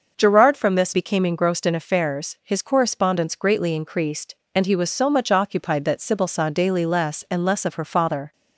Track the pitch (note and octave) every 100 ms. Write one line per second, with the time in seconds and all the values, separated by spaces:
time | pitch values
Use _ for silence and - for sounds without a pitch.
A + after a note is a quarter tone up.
0 | _ - G#3+ G#3 C4 C#4+ G#3 F#3 F#3 F#3
1 | - G3 F3+ E3+ E3+ F3 F3 E3 - F#3
2 | D#3 C#3 - - - G3 - C4+ A#3+ -
3 | F#3 F3+ D#3+ - G3 G#3+ F3 D#3+ D#3 F#3
4 | D#3 D3+ - - _ F#3+ F#3 F#3 F3 -
5 | C4+ C#4+ A#3 F#3+ G3+ F3+ - D3+ D3 D3
6 | - G3+ F#3 - D#3 D3+ F#3 F#3 E3 F3
7 | D#3 D3 - F3+ F3+ G3+ E3+ - D#3 F3+
8 | E3 D3 D3 _ _